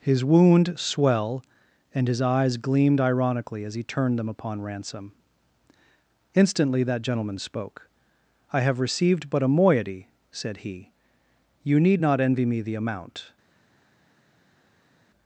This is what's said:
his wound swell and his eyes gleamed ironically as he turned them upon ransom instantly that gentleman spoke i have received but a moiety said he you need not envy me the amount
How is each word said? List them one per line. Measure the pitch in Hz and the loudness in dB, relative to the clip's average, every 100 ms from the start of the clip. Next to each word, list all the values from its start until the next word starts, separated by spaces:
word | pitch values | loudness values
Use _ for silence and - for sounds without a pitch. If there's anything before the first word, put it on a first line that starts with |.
his | 143 131 | 0 0
wound | 131 165 180 170 170 170 | 4 6 8 6 4 -2
swell | - - 139 117 107 131 _ _ _ _ _ | -8 0 2 2 -2 -8 _ _ _ _ _
and | 139 123 | -2 0
his | 120 | 0
eyes | 127 131 135 120 | 0 2 0 -2
gleamed | 131 139 143 139 | -2 2 2 2
ironically | 127 127 127 123 - 107 | 2 0 0 -2 -8 -10
as | 104 | -8
he | 110 | -10
turned | 113 - 131 120 | -8 -4 -2 -2
them | 110 | -4
upon | 107 113 107 | -8 -10 -8
ransom | 104 101 98 107 101 _ _ _ _ _ _ _ _ _ _ _ _ | -10 -10 -12 -14 -16 _ _ _ _ _ _ _ _ _ _ _ _
instantly | 185 190 - 143 127 | 2 2 2 0 0
that | 123 120 | -2 -4
gentleman | 113 117 104 98 | -4 -4 -4 -8
spoke | - 117 101 - - _ _ _ _ _ _ | -10 -10 -10 -14 -20 _ _ _ _ _ _
i | 143 | -2
have | 127 127 | 0 0
received | 127 - 180 180 147 | -4 0 0 0 -2
but | 147 | -2
a | 131 | 2
moiety | 147 190 131 101 92 - _ _ | 4 4 4 -2 -12 -16 _ _
said | - 117 101 | -12 -10 -8
he | 107 92 95 _ _ _ _ _ _ _ | -10 -10 -16 _ _ _ _ _ _ _
you | 143 147 | 0 4
need | 175 196 | 4 4
not | 156 135 | 2 2
envy | 131 127 | 2 2
me | 123 117 | 0 -2
the | 107 | -4
amount | 110 113 98 85 - - _ _ _ _ _ _ _ _ _ _ _ _ _ _ _ _ _ _ _ | -4 -6 -6 -12 -16 -18 _ _ _ _ _ _ _ _ _ _ _ _ _ _ _ _ _ _ _